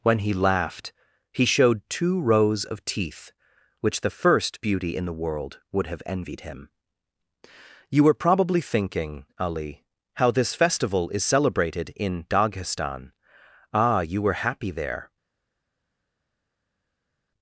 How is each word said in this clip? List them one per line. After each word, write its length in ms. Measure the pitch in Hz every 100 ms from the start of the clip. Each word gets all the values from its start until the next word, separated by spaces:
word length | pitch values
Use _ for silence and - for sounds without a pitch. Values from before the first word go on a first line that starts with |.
When 160 | 117 113
he 140 | 104
laughed, 600 | 95 95 95 82 - - _ _ _ _
he 140 | -
showed 360 | 123 - 127 110 _
two 300 | - 175 185
rows 440 | 127 107 107 107
of 200 | - 107
teeth 460 | - - 85 - - _ _ _ _ _
which 200 | 107 -
the 100 | 101
first 500 | - 180 135 - -
beauty 340 | 107 95 87
in 120 | -
the 80 | 90
world 480 | 80 80 76 69 - _
would 160 | 98 78
have 160 | 82
envied 360 | - 92 78 71
him. 280 | - 67 71 _ _ _ _ _ _ _ - - - - _
"You 120 | 139
were 220 | 151 -
probably 360 | 170 185 180 175
thinking, 640 | - 110 95 90 78 73 - _
Ali, 460 | 90 80 76 76 _ _ _
how 180 | - 127
this 220 | 117 120
festival 540 | - 170 - 113 92 87
is 140 | 101
celebrated 680 | - 135 143 98 85 85 80
in 300 | - 101 90
Daghestan. 880 | 85 98 107 95 90 - 73 67 65 _ _ _ _ _ _
Ah, 280 | 107 120 104
you 220 | 82 98
were 240 | 101 87 117
happy 240 | 135 104
there!" 400 | 80 71 - - _ _ _ _ _ _ _ _ _ _ _ _ _ _ _ _ _ _ _ _ _ _ _